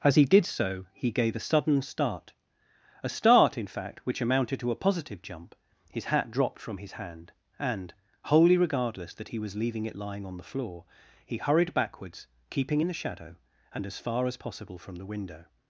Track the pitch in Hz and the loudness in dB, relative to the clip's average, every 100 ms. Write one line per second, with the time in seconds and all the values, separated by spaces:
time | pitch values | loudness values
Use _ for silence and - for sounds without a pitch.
0 | 147 143 139 196 175 - 98 95 - _ | 6 6 8 6 6 -2 -2 -4 -10 _
1 | 120 110 113 107 - 151 135 139 - - | -2 0 0 -2 0 2 4 0 0 -2
2 | 135 90 - _ _ _ _ _ _ - | -2 -2 -12 _ _ _ _ _ _ -8
3 | 175 - 220 240 139 - 101 - 98 - | -8 2 6 8 6 2 -6 -6 -8 -6
4 | - - 120 131 123 123 123 113 196 180 | -6 -2 0 0 0 -2 -2 0 0 0
5 | 151 - - 82 87 - _ _ _ 117 | -6 -12 -12 -14 -14 -20 _ _ _ -8
6 | - 147 117 117 127 - - 98 98 - | -2 -2 0 0 0 -2 -10 -8 -10 -10
7 | 95 82 87 _ _ _ 139 107 90 - | -10 -10 -16 _ _ _ -4 -4 -8 -14
8 | _ _ - 156 170 180 175 135 120 110 | _ _ 4 6 8 6 4 0 -2 -4
9 | 85 - 107 113 107 98 113 110 110 - | -12 -12 -8 -6 -4 -2 -2 -2 -6 -6
10 | 101 101 95 92 - 139 117 87 - _ | -8 -6 -8 -10 -8 -8 -6 -10 -16 _
11 | - _ _ 117 - 160 175 139 113 - | -20 _ _ -6 2 2 2 0 -2 -6
12 | 92 - - _ _ - 135 151 175 165 | -14 -14 -20 _ _ -4 0 0 0 -4
13 | 127 87 82 85 _ _ _ - 156 - | -8 -8 -14 -18 _ _ _ -8 -8 -6
14 | - 120 127 - 120 - 98 90 - 90 | -4 -2 -2 -4 -10 -10 -14 -14 -12 -10
15 | 95 104 92 82 85 _ | -8 -8 -8 -10 -18 _